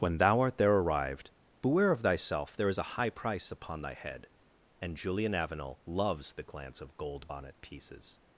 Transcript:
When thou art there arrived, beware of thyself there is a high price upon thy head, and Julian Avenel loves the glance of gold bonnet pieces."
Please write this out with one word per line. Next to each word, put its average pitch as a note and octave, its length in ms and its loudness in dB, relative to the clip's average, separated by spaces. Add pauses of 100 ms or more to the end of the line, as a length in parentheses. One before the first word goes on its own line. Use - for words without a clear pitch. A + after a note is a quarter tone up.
When E2 160 0
thou G2 220 6
art B2+ 180 0
there G#2 160 8
arrived, D2+ 560 2 (320)
beware F3+ 300 4
of B2+ 100 2
thyself F2 560 0
there G2+ 120 4
is G2 100 0
a - 180 -6
high A#2+ 140 0
price - 400 -4
upon D#2+ 320 -8
thy C2+ 100 -6
head, B1+ 360 -10 (520)
and F2 160 -4
Julian G2+ 380 0
Avenel D#2 500 -4
loves E2+ 480 0
the - 80 -10
glance C#2 400 -12
of C#2 160 -16
gold C#2+ 320 -8
bonnet C#2 360 -12
pieces." - 580 -16 (160)